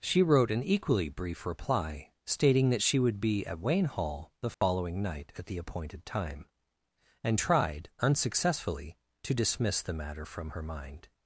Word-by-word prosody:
She 185 - +5
wrote 140 -8 +6
an 110 +3 0
equally 120 - +1
brief 85 +3 -8
reply, 75 -1 -3 0.2
stating 130 -2 +5
that 120 - +1
she 140 - +5
would 120 -6 +2
be 105 -3 0
at 85 - -7
Wayne 165 - +2
Hall 80 - -5
the 120 - -2
following 90 -3 -1
night 80 -8 -6
at - - -10
the 90 - -6
appointed 85 -3 -10
time, - - -6 0.8
and 110 -2 +2
tried, 75 -5 +2
unsuccessfully, 115 - +1 0.3
to 135 - -1
dismiss 115 -3 +2
the 90 - -6
matter 75 -1 -8
from 80 -1 -9
her 80 - -8
mind. 75 -1 -11
95 Hz, 165 wpm, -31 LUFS, 80-125 Hz, 0.8 s, wrote